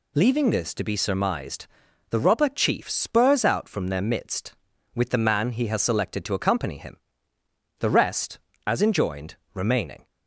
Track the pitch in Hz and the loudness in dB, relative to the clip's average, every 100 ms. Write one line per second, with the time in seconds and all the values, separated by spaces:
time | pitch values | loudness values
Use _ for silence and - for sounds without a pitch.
0 | _ 139 220 269 269 104 82 - - 104 | _ 2 4 4 2 0 -2 -6 -4 -2
1 | - 95 98 78 67 - - _ _ _ | -2 0 0 -2 -8 -12 -14 _ _ _
2 | _ 113 147 233 294 - - 107 - - | _ 0 2 4 2 0 -2 -2 -6 -8
3 | - 226 254 285 180 95 - - 92 92 | 0 4 4 4 2 0 -4 -4 -2 0
4 | 104 113 - - - _ _ _ _ 117 | 0 -2 -4 -10 -10 _ _ _ _ -4
5 | 123 117 110 104 117 113 113 107 - 110 | 0 2 2 0 -2 -2 -2 -2 0 0
6 | 98 - - 98 - 240 110 73 - - | 0 -6 -4 -2 0 0 -2 -6 -14 -16
7 | _ _ _ _ _ _ _ _ 110 202 | _ _ _ _ _ _ _ _ 2 2
8 | 104 95 - - _ _ - 120 208 170 | 2 -4 -8 -12 _ _ -4 0 2 2
9 | 98 73 78 - _ 95 101 123 78 - | 0 -2 -12 -16 _ -4 0 0 -2 -10
10 | _ _ | _ _